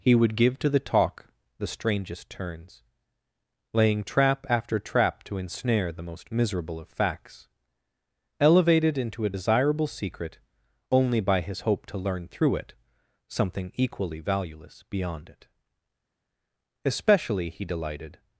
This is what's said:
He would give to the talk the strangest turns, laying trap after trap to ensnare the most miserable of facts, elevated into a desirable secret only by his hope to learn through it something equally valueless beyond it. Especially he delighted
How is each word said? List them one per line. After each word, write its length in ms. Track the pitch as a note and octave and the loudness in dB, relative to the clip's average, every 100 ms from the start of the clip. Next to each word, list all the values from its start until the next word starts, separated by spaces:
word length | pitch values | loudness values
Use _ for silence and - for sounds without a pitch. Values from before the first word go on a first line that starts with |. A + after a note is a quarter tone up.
He 140 | B2+ | 6
would 200 | A#2+ A2+ | 4 4
give 220 | A2 A#2+ C3 | 4 2 2
to 100 | D3 | 0
the 100 | C#3 | 0
talk 480 | - A2 F2+ - - _ _ _ | 2 2 2 -2 -20 _ _ _
the 80 | G#2 | -10
strangest 600 | - A#2 G2+ F#2 F2 - | -4 -2 -2 -4 -10 -12
turns, 540 | - F2+ E2 F2 - _ _ _ _ _ _ _ _ _ | -10 -8 -8 -16 -20 _ _ _ _ _ _ _ _ _
laying 320 | A2+ A2 G#2+ | 2 4 2
trap 440 | G2+ - C3+ C3+ - | 0 2 2 0 -2
after 320 | A#2+ - G#2+ | -2 0 -4
trap 440 | - B2 G2+ - | 0 2 2 0
to 140 | - G2 | -8 -6
ensnare 540 | F#2 - B2 A2 F2+ | -6 -6 0 0 0
the 160 | E2 E2+ | -6 -10
most 240 | E2 - | -12 -6
miserable 480 | A#2 A#2+ F#2 D#2+ E2 | -2 0 -2 -4 -8
of 80 | D#2+ | -10
facts, 640 | - G2 F2 - - - _ _ _ _ _ _ _ _ _ | -2 -2 -2 -14 -20 -20 _ _ _ _ _ _ _ _ _
elevated 580 | D3 F3+ E3+ D#3+ D#3 C#3+ | 6 6 6 4 2 0
into 280 | A#2+ - G#2+ | -6 -2 -4
a 100 | |
desirable 540 | F#2+ G#2 A2+ C#3+ D3+ D3+ | -2 0 2 2 0 -4
secret 500 | - G2 - E2 - _ _ _ _ _ | -4 -8 -6 -10 -10 _ _ _ _ _
only 300 | C3 B2+ A#2+ | 2 2 0
by 220 | G2 F#2+ | 2 0
his 180 | E2 G2 | 0 -4
hope 260 | A2+ G2+ - | -2 -2 -4
to 120 | G2 | -6
learn 280 | F#2+ F#2 F2 | -4 -6 -8
through 300 | - D#3 F2 | -2 0 0
it 180 | - - _ _ _ _ _ | -6 -20 _ _ _ _ _
something 440 | - G2 G2 F#2 - | -2 -2 -2 -8 -4
equally 420 | B2+ - F2+ D#2+ | -4 -2 -6 -4
valueless 640 | D#2 G2 F2 D#2 D#2+ - _ | -2 -2 -4 -10 -18 -20 _
beyond 400 | G2 F2+ E2 D#2 | -4 -4 -6 -12
it. 160 | - _ _ _ _ _ _ _ _ _ _ _ _ _ _ C#3 | -20 _ _ _ _ _ _ _ _ _ _ _ _ _ _ -4
Especially 640 | - - G3+ - G2+ E2+ | 0 2 2 2 -4 -4
he 160 | - F2+ | -6 -6
delighted 520 | E2+ D#2 D2+ D#2 - _ | -4 -4 -8 -12 -16 _